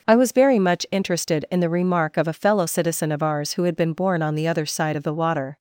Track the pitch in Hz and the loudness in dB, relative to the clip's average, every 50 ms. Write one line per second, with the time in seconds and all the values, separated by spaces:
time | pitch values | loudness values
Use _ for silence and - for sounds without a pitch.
0 | _ - 220 240 262 233 - 254 262 277 262 160 190 180 175 - - - - 196 | _ 4 4 4 4 4 4 4 4 6 4 4 4 2 2 0 -2 -4 -4 -4
1 | 190 - 180 160 - - 170 151 - - 185 180 175 165 170 175 180 180 175 175 | -2 -2 -4 -4 0 -2 -2 -2 -2 -2 -2 0 0 0 0 0 0 0 0 0
2 | 160 156 - 170 156 165 156 - - 208 214 208 170 165 - 180 160 165 165 - | -2 -2 -2 -2 -2 -2 -4 0 0 2 2 2 0 0 -2 -2 -2 -2 -2 -2
3 | 165 156 151 143 160 156 151 147 147 - - - 175 175 165 - 170 165 156 - | -2 -4 -2 -2 -2 -2 -2 -2 -4 -4 -2 -2 -2 -2 0 0 -2 -2 0 -2
4 | 180 196 180 160 156 151 151 151 156 165 165 165 151 - - - 160 156 151 147 | -2 0 0 0 0 -2 -2 -2 -2 -2 -2 -2 -4 -4 -4 -4 -2 -2 -2 -4
5 | 147 165 151 165 165 165 165 147 135 131 143 _ | -4 -4 -4 -2 -2 -2 -2 -2 -4 -6 -10 _